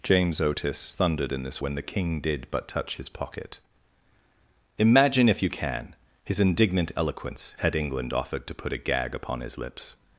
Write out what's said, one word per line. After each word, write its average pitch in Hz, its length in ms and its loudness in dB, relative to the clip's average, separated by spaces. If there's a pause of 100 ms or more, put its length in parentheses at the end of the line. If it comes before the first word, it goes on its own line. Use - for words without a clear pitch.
James 90 380 4
Otis 73 540 -2
thundered 76 360 0
in 65 120 -4
this 65 160 -8
when 71 180 -4
the 71 60 -4
king 85 380 -2
did 73 300 -4
but - 180 -6
touch - 300 -6
his 67 100 -8
pocket. - 500 -10 (1200)
Imagine 123 520 8
if - 120 2
you 92 60 2
can 65 480 -4 (280)
his 95 160 0
indignant 92 560 4
eloquence 73 640 -4
had 80 160 0
England 65 380 -2
offered 65 340 -4
to - 80 -10
put - 200 -6
a 65 40 -6
gag 64 360 -2
upon - 260 -8
his 58 160 -8
lips. - 380 -10 (240)